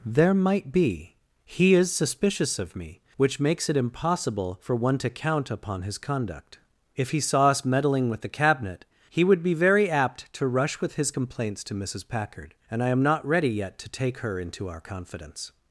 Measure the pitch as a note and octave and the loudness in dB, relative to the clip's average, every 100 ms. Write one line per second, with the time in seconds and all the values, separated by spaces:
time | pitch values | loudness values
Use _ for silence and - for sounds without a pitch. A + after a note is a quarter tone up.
0 | G#2+ A#2+ F3 G3 F#3 G3+ C3+ F3+ D#3 E2 | 0 4 4 4 2 0 0 2 2 0
1 | D#2+ _ _ _ _ - F#3 F3+ F3+ - | -10 _ _ _ _ 2 6 6 4 0
2 | D#3 - G3+ - D3 - F2 F#2+ D#2+ E2+ | -2 0 -2 0 -2 -2 -6 -8 -12 -16
3 | _ - C3+ - C#3+ E3 - C#3+ B2 - | _ 0 0 2 0 0 0 0 0 -2
4 | D#3+ F3 - G#2 F#2 F#2 - B2 B2 C3+ | -2 -2 -2 -2 -4 -6 -4 0 0 0
5 | A#2+ - D#3 D#3 C3 G#2+ - F#2+ F#2+ G2+ | -2 -4 -2 -2 -2 -8 -6 -6 -6 -8
6 | - C#3 A2 D2 _ - _ _ _ - | -6 -4 -4 -8 _ -20 _ _ _ -6
7 | B2+ D#3 - C#3 C#3 C#3 B2+ C3 D3 C3+ | -2 -2 0 4 4 4 0 2 2 2
8 | B2+ A2 G2+ - D3+ D3 G2+ F2+ - _ | 0 -4 -8 0 2 2 -4 -10 -18 _
9 | _ - F3+ F#3 F3 D#3+ F3+ G3+ G3 D3+ | _ 0 4 4 2 4 4 6 4 2
10 | B2+ - - - C3+ B2+ D3+ - E3 - | 2 -2 -18 -4 0 2 0 -2 -4 -2
11 | C#3 - B2 - A2 G2+ - G2+ G2 G2 | -4 -2 -4 -4 -4 -6 -8 -6 -6 -10
12 | - A#2 G#2 - D#2+ _ _ A#2 B2 B2+ | -6 -6 -6 -10 -18 _ _ -2 2 2
13 | C#3 D#3 C#3 E3+ C#3+ G#2 F#2+ - A2+ - | 2 2 0 0 0 -2 -6 -10 -16 -4
14 | C3 B2+ A#2 F#2 F2 - F#2+ D#2+ - F#2 | -4 -4 -6 -6 -6 -8 -10 -10 -12 -12
15 | F2+ F2+ D#2+ - - _ _ | -10 -14 -14 -14 -16 _ _